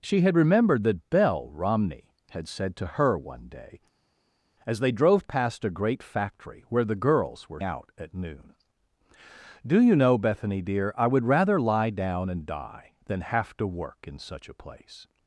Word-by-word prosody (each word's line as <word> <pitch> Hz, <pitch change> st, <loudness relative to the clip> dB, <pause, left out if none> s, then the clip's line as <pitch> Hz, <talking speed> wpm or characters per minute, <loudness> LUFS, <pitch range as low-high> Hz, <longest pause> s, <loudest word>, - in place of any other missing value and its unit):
She 200 Hz, -3 st, +1 dB
had 190 Hz, 0 st, +4 dB
remembered 170 Hz, -, +5 dB
that 90 Hz, -9 st, -2 dB
Belle -, -, +2 dB
Romney 105 Hz, -5 st, -3 dB, 0.2 s
had 80 Hz, -1 st, -10 dB
said 95 Hz, +1 st, -6 dB
to -, -, -8 dB
her -, -, +1 dB
one 60 Hz, -3 st, -15 dB
day, -, -, -19 dB, 0.9 s
as 115 Hz, +1 st, -4 dB
they 130 Hz, -1 st, +2 dB
drove 185 Hz, -, +4 dB
past 120 Hz, -4 st, -3 dB
a 110 Hz, -, -1 dB
great 105 Hz, +8 st, -3 dB
factory 100 Hz, -1 st, -8 dB
where 120 Hz, 0 st, +1 dB
the 110 Hz, 0 st, -3 dB
girls 95 Hz, -, 0 dB
were -, -, -14 dB
out -, -, -7 dB
at -, -, -15 dB
noon: 80 Hz, -5 st, -12 dB, 1.1 s
"Do 195 Hz, +8 st, +5 dB
you 240 Hz, -5 st, +7 dB
know, 125 Hz, -3 st, +6 dB
Bethany 105 Hz, -3 st, -2 dB
dear, 100 Hz, +2 st, -3 dB
I 115 Hz, -, +2 dB
would 130 Hz, -1 st, +2 dB
rather 190 Hz, +10 st, +4 dB
lie 110 Hz, -2 st, +1 dB
down 95 Hz, -3 st, -4 dB
and 85 Hz, -4 st, -8 dB
die -, -, -12 dB
than 95 Hz, -3 st, -5 dB
have 115 Hz, +3 st, -3 dB
to 105 Hz, -, -3 dB
work 85 Hz, -2 st, -11 dB
in 70 Hz, -, -14 dB
such -, -, -14 dB
a -, -, -18 dB
place. -, -, -20 dB
110 Hz, 180 wpm, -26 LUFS, 95-130 Hz, 1.1 s, you